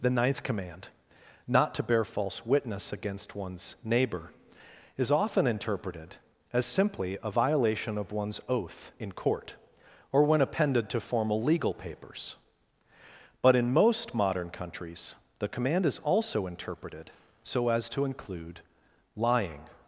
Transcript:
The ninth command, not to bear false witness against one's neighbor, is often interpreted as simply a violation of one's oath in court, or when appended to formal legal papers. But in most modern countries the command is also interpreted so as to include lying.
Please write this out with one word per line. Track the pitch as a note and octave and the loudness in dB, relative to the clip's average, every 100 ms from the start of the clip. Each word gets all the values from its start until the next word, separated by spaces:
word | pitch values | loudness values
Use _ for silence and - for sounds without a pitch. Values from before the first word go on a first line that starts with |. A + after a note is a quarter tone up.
The | B2 | 2
ninth | B2 B2 C3+ | 4 2 0
command, | - G#2+ F2+ E2+ - _ _ - - - - | -2 -4 -4 -12 -16 _ _ -20 -20 -18 2
not | B2 D3+ | 2 4
to | - | -2
bear | A#2 A#2 | 2 2
false | G#2+ - G2 - | 2 -2 -4 -6
witness | A2+ C#3+ B2 G2 - | 0 0 0 -6 -4
against | G2 G#2 G2 - | -4 -6 -6 -8
one's | G2+ F#2 F2+ - - | -8 -8 -6 -8 -8
neighbor, | A2 A#2 B2+ F2+ E2 - - - - - - - | 0 2 2 -2 -8 -20 -20 -20 -20 -20 -16 -4
is | B2 | 2
often | D3 G#3+ G3+ | 2 2 2
interpreted | C3+ G#2+ - G2+ F#2+ E2 D#2+ - _ _ _ | 2 0 -2 -4 -4 -10 -14 -18 _ _ _
as | B2 | 0
simply | A#2+ - G#3 - F#2 F#2+ | 2 2 2 0 -4 -2
a | A2 | 0
violation | G2+ C3 D#3 A2+ A2 - G#2+ | 2 2 4 4 2 -2 -4
of | G2 | -4
one's | G#2 G#2 G#2 - | -4 -4 -6 -2
oath | B2+ E2+ - - _ | -2 -2 -12 -20 _
in | G#2 | -10
court, | - C#3 G2 - - - _ - - _ | -2 0 0 -4 -20 -20 _ -20 -20 _
or | C#3 | 4
when | D3 D#3 | 6 4
appended | C3 - D3+ B2+ G#2+ | 2 2 2 2 0
to | A#2 | -4
formal | - A#2 A2 G#2+ | 0 0 2 0
legal | B2 E3 A#2 | 2 2 0
papers. | - F2 - - - - - _ _ _ _ _ _ - - - _ | -2 -10 -12 -14 -12 -12 -14 _ _ _ _ _ _ -20 -20 -20 _
But | C3 B2 | 6 6
in | A#2+ | 4
most | C#3 A3 A3 - | 4 4 2 -2
modern | A#2 G2 F2+ F2 | 0 2 0 -4
countries | - F2+ - E2+ E2+ - - _ _ | -8 -8 -8 -10 -8 -10 -12 _ _
the | G#2+ | -6
command | - B2+ F3 | -2 0 2
is | F3+ - | 0 0
also | D3 F#3+ A3 A2 F#2 | 0 2 2 -2 -2
interpreted | F2 - F2 F2 D#2+ - - _ _ | -6 -8 -8 -10 -12 -16 -20 _ _
so | - B2+ A#2+ | -4 0 2
as | A#2 A2+ | 0 0
to | - | -2
include | C#3 B2+ - F2 E2 E2+ _ _ _ _ _ | -2 -4 -8 -8 -8 -14 _ _ _ _ _
lying. | - A#2 B2 F#2 D2 D2+ - | -2 2 2 0 -8 -16 -20